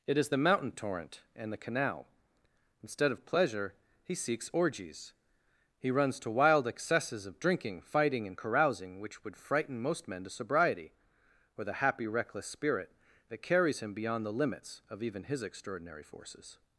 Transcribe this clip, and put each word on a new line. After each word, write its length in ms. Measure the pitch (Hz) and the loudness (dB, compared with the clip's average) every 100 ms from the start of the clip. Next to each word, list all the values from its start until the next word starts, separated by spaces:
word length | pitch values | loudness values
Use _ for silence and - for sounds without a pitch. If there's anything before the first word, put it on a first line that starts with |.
| - | 2
It 100 | 139 | 2
is 120 | 143 | 4
the 100 | 139 | 4
mountain 360 | 160 196 131 | 6 4 2
torrent 500 | - 107 90 78 - _ | -4 -4 -4 -6 -16 _
and 180 | - 110 | -10 -8
the 40 | 104 | -8
canal. 500 | - 123 139 78 - _ _ _ _ _ _ _ | -4 0 0 -2 -12 _ _ _ _ _ _ _
Instead 280 | 110 - 143 | -16 2 2
of 140 | 120 | 2
pleasure, 500 | - 165 175 107 98 - _ _ | 0 2 2 2 -6 -8 _ _
he 100 | - | -8
seeks 360 | 180 - 113 - | -6 -2 -4 -2
orgies. 600 | 165 175 113 85 73 - _ _ _ _ _ _ _ | 0 0 0 -12 -12 -18 _ _ _ _ _ _ _
He 120 | 131 | 0
runs 300 | 127 139 - | 2 2 0
to 100 | 120 | -2
wild 380 | 110 151 156 120 | 6 8 8 4
excesses 580 | - - 160 - 113 98 | -6 2 2 2 -8 -10
of 140 | 87 | -2
drinking, 420 | 170 180 117 87 | 0 0 -2 -8
fighting, 440 | - 151 151 127 101 | -2 2 4 2 -4
and 100 | 90 | -6
carousing 640 | 117 123 156 101 92 92 | 0 4 4 2 -8 -10
which 240 | 107 - | -10 -10
would 120 | 107 - | -12 -14
frighten 440 | - 143 151 123 | 0 0 0 -4
most 260 | 127 165 - | -2 -4 -6
men 180 | 92 | -8
to 60 | 95 | -8
sobriety 600 | - 113 147 170 95 78 _ _ _ _ _ _ - | -10 2 4 4 2 -8 _ _ _ _ _ _ -8
or 80 | |
the 100 | 101 | -6
happy, 320 | - 139 - 110 | 2 2 2 -2
reckless 400 | 117 113 104 - | -2 -2 -8 -10
spirit 460 | - 147 110 85 _ _ _ _ | -4 0 0 -4 _ _ _ _
that 120 | 113 | -14
carries 380 | - 180 170 123 | 2 4 4 0
him 140 | 107 | -6
beyond 320 | 101 110 113 107 | -4 -2 -2 -2
the 60 | |
limits 500 | 110 147 82 - - _ | 0 0 -2 -10 -18 _
of 120 | 101 | -6
even 220 | 117 98 | -6 -6
his 180 | 92 139 | -6 -4
extraordinary 600 | 98 - - 92 85 76 | -6 -8 -10 -10 -10 -14
forces. 560 | 73 80 - - - - _ | -14 -16 -16 -18 -20 -20 _